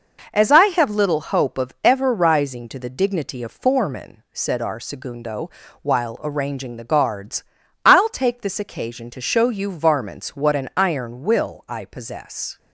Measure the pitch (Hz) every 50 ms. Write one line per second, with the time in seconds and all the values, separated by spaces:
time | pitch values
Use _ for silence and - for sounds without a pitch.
0 | _ _ _ - - - - 208 214 208 277 320 392 415 339 - 196 208 208 208
1 | 208 185 165 156 - - - 180 151 127 _ 135 127 131 - _ - 240 262 254
2 | 262 262 240 190 175 165 160 151 147 139 135 120 120 117 - 131 123 123 131 139
3 | 185 196 196 170 139 - - 123 117 113 _ _ - 247 277 269 208 151 127 98
4 | - 50 101 107 _ _ _ - - - 135 117 120 104 101 117 - - - 131
5 | - 127 120 120 113 113 110 107 147 - - - - - - _ _ 143 135 123
6 | 120 117 113 - - 151 143 147 139 143 143 131 135 120 120 113 117 - 156 151
7 | 135 120 107 98 98 104 - - _ _ _ _ _ _ _ _ _ 208 254 349
8 | 427 440 - - 269 240 240 _ - 294 - - 202 - - 156 117 117 117 -
9 | 117 123 - 131 123 - - - 226 254 226 196 196 202 185 156 156 160 151 135
10 | 110 98 76 76 - - - 139 139 151 147 139 135 - _ - 190 185 160 135
11 | 123 117 120 123 139 185 226 190 117 98 80 87 _ - 120 113 101 _ - 131
12 | 117 - 110 - - - - - - - - _ _ _